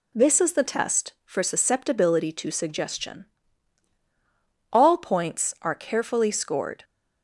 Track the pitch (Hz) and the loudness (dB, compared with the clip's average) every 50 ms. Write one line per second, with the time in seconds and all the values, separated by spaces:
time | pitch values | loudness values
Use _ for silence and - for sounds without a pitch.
0 | _ _ _ 220 247 302 - - 370 339 - 302 262 - - - - - - - | _ _ _ 4 4 4 6 4 2 2 2 0 -2 0 -2 -4 -4 -2 -2 -4
1 | - - _ _ _ _ - 190 180 - - - - - 247 262 - - - 208 | -4 -6 _ _ _ _ -4 -4 -4 -2 -2 -2 0 0 0 0 0 -2 0 2
2 | 180 170 165 165 160 156 156 - - 156 - - 175 160 151 - 156 - - - | 2 2 2 0 -2 -4 -8 -8 -8 -8 -6 -6 -6 -6 -4 -6 -6 -6 -6 -10
3 | - - - - 190 _ _ _ _ _ _ _ _ _ _ _ _ _ _ _ | -10 -12 -12 -18 -20 _ _ _ _ _ _ _ _ _ _ _ _ _ _ _
4 | _ _ _ _ _ _ _ _ _ _ _ _ _ _ - 226 269 320 349 339 | _ _ _ _ _ _ _ _ _ _ _ _ _ _ 6 6 8 8 6 4
5 | - - 196 175 170 165 - - - - - _ - 170 151 - - - 220 226 | 0 -2 -2 0 0 -4 -4 -4 -6 -6 -6 _ -4 -4 -4 -4 -6 -4 -4 -4
6 | 226 - 254 233 226 214 202 - - - - 139 - - - - - _ _ _ | -2 -2 0 0 0 0 -2 -4 -6 -4 -4 -4 -4 -6 -10 -12 -18 _ _ _
7 | _ _ _ _ | _ _ _ _